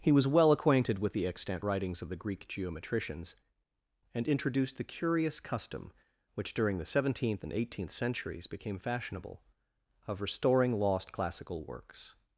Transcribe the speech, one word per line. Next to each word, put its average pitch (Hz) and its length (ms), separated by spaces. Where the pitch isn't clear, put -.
He 156 100
was 139 160
well 156 240
acquainted 131 460
with 98 160
the 92 140
extant 90 360
writings 98 400
of 82 80
the 87 80
Greek 98 300
geometricians, 87 880
and 120 140
introduced 135 480
the 120 80
curious 165 560
custom, - 500
which - 200
during 104 240
the 80 60
seventeenth 127 580
and 80 100
eighteenth 104 380
centuries 107 560
became 95 320
fashionable, 113 640
of 98 140
restoring 127 580
lost 98 320
classical 87 540
works. - 500